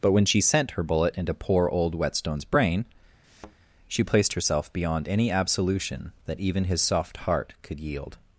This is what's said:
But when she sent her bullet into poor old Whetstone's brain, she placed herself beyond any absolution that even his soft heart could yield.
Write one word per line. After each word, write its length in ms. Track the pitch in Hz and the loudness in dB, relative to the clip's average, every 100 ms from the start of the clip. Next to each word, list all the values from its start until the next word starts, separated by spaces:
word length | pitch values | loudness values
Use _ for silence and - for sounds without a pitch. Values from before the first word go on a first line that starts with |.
But 120 | 101 | 4
when 120 | 101 | 4
she 160 | 101 107 | 4 2
sent 300 | - 151 139 | 4 2 0
her 120 | - | -6
bullet 320 | 82 80 82 | 0 2 2
into 200 | - 85 | 0 -4
poor 340 | - - 92 87 | -4 0 2 2
old 240 | 87 85 | 2 0
Whetstone's 520 | 82 76 - 82 76 | 0 -2 -2 -4 -4
brain, 400 | - 156 104 87 120 - - _ _ - - _ _ _ - | 0 2 2 0 -4 -14 -20 _ _ -20 -20 _ _ _ -8
she 160 | - | -4
placed 300 | 104 107 101 | 2 2 2
herself 380 | - - 76 - | -2 -2 -2 -2
beyond 360 | 90 85 80 73 | -4 -2 -2 0
any 240 | 101 117 | 0 2
absolution 840 | 92 92 - 92 95 - - - - - | 0 0 0 0 0 -4 -8 -10 -14 -10
that 120 | 80 | -4
even 260 | 95 92 | -2 0
his 180 | 92 87 | 0 0
soft 340 | - 87 85 - | 0 0 -2 -6
heart 380 | - 80 - - | -2 -2 -2 -16
could 160 | - 73 | -12 -10
yield. 400 | 78 71 69 - _ | -8 -8 -10 -16 _